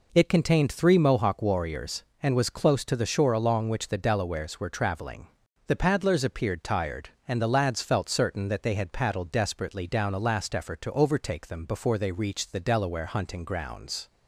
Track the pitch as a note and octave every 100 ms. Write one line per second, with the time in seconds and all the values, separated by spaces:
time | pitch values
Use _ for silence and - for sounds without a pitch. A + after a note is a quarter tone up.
0 | _ E3+ - F3+ - D#3+ C#3+ - E3+ F#3
1 | C#3+ B2+ A2+ - G#2+ F#2 E2+ D2 C2+ -
2 | _ _ C#3+ B2 A#2+ - D#3+ C#3 - B2
3 | G#2+ - C#3 A2 A#2 A2+ A2 A2 - G2+
4 | A2+ G#2 F2+ E2 D#2 - F#2 - A2 E2+
5 | C#2 A#1 - _ _ _ - D#3 F3 G3
6 | F#3+ F3 B2+ - A2+ F2 - G2 D#2 B1+
7 | - _ - A#2+ A2+ C3 C#3 A2+ - A#2
8 | - - A2+ - G2 G#2 A#2+ G#2 F#2+ -
9 | B2 F#2 F2 A#2 G2+ - F#2 G2 F2 A#2
10 | G2+ F#2+ A2+ G#2+ - G2 - E2+ - C#3
11 | D3 D3+ - D#2 - E2+ E2 A2 B2+ G#2+
12 | G2 F2 G#2 - - G2 F2+ A2+ F#2 E2+
13 | D#2+ G#2+ F2+ F#2+ E2 F2+ C2+ G#1 A1 -
14 | - _